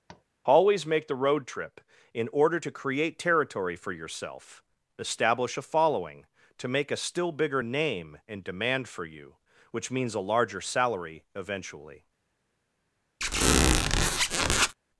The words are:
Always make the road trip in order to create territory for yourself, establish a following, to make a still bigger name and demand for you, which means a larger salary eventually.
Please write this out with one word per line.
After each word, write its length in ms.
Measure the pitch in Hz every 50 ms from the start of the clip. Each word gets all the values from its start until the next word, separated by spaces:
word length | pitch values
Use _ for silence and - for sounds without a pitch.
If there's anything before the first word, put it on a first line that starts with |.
| _ _ - _ _ _ _ _ _
Always 400 | - 135 160 185 208 208 190 147
make 220 | 156 160 156 147 -
the 80 | 143
road 280 | 127 131 139 147 151 131
trip 360 | - - 98 82 80 _ - _ _ _ _ _ _ _
in 140 | 127 113 -
order 280 | - 143 151 165 170 165
to 120 | - 147
create 460 | 135 - - 135 131 143 156 165 -
territory 580 | - - 175 170 160 139 - - 110 92 90 85
for 160 | 82 - 101
yourself, 680 | 90 80 80 78 - - - 78 67 67 - - - - _ _ _ _ _ _ _ -
establish 580 | 113 - - - 123 113 120 120 123 120 -
a 60 | 143
following, 640 | 135 - - 156 160 160 135 101 85 78 71 71 71 _ _ _ _ _ _ -
to 100 | - 123
make 220 | 127 143 147 -
a 60 | 123
still 360 | - - - _ 175 175 175
bigger 300 | 160 131 156 147 135 135
name 580 | 120 117 123 147 160 151 113 90 82 76 76 - _
and 160 | - 107 98
demand 460 | 90 - 90 92 110 123 131 131 123 -
for 160 | - - 87
you, 320 | 80 78 76 71 69 _ _ _ _ _ _ _ _
which 200 | - 120 - -
means 240 | 127 131 127 117 107
a 60 | 107
larger 420 | 95 98 107 120 120 101 101 92
salary 640 | - - - 127 127 123 110 92 87 80 80 76 _ _ _
eventually. 680 | 101 92 98 101 95 87 - - 76 73 76 69 73 _ _ _ _ _ _ _ _ _ _ _ _ _ _ _ _ _ _ _ _ _ _ _ _ - - - - - - - 64 - 62 60 - - - - 64 - - - - - - - 262 - - - - - - - _ _ _ _